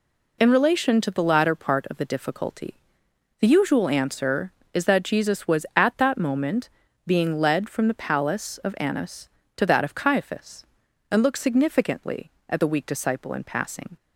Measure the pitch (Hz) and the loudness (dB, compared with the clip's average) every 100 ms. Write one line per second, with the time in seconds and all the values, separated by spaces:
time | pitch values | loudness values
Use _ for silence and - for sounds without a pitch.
0 | _ _ _ _ 233 254 294 339 - 226 | _ _ _ _ 4 6 4 2 2 2
1 | 214 185 170 156 160 160 - 139 - 151 | 0 -2 2 4 4 0 -2 -2 -2 -8
2 | 143 135 - - - - - _ _ _ | -6 -6 -6 -8 -8 -8 -14 _ _ _
3 | _ _ _ _ 214 349 392 269 170 143 | _ _ _ _ 4 6 6 2 4 0
4 | 135 - 135 139 185 _ _ 175 175 190 | -2 -4 -2 -2 -6 _ _ -2 2 2
5 | 185 214 214 196 - 156 - - 214 - | 2 -2 0 -4 -2 -2 0 0 0 2
6 | 262 262 156 139 139 220 - _ _ _ | -2 0 -4 -2 -4 -4 -8 _ _ _
7 | - 175 165 156 156 160 208 - 220 226 | -2 0 0 0 2 2 -2 -2 -2 -2
8 | - 147 143 202 - - 202 - 143 135 | -2 0 0 -4 -8 -8 -8 -4 -6 -4
9 | 175 - - _ _ - 185 135 143 - | -8 -14 -20 _ _ -4 2 2 0 -2
10 | 277 262 - - - - _ _ _ _ | -2 -2 -4 -14 -14 -20 _ _ _ _
11 | _ 208 262 - 269 240 311 - 208 - | _ 0 0 0 0 2 2 0 -2 -6
12 | - - - _ - 160 156 151 - 143 | -8 -10 -12 _ -8 -2 0 -2 -4 -4
13 | 139 131 - 131 135 - - - - 175 | -4 -4 -6 -10 -6 -6 -6 -10 -16 -20
14 | _ | _